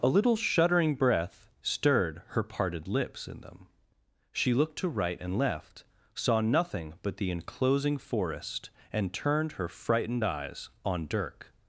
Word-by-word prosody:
A -, -, +6 dB
little 210 Hz, -, +5 dB
shuddering 175 Hz, -6 st, +4 dB
breath 125 Hz, -11 st, +1 dB
stirred 95 Hz, -, +2 dB
her 115 Hz, -, +1 dB
parted 95 Hz, -7 st, -3 dB
lips; -, -, -2 dB
in -, -, -11 dB
them -, -, -17 dB, 0.6 s
she 125 Hz, -, +2 dB
looked 150 Hz, +4 st, +2 dB
to 185 Hz, -, 0 dB
right 90 Hz, -, -1 dB
and 90 Hz, +1 st, -3 dB
left, -, -, -2 dB, 0.3 s
saw 110 Hz, -1 st, +3 dB
nothing 110 Hz, -, +1 dB
but 100 Hz, -, -3 dB
the 100 Hz, -3 st, -1 dB
enclosing 135 Hz, -, +1 dB
forest, 100 Hz, -, -4 dB, 0.2 s
and 100 Hz, -4 st, -1 dB
turned 150 Hz, +6 st, +1 dB
her 90 Hz, -, -3 dB
frightened 115 Hz, +5 st, 0 dB
eyes 75 Hz, -8 st, -3 dB, 0.2 s
on 90 Hz, -4 st, -1 dB
Dirk. -, -, -4 dB
115 Hz, 150 wpm, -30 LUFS, 90-145 Hz, 0.6 s, A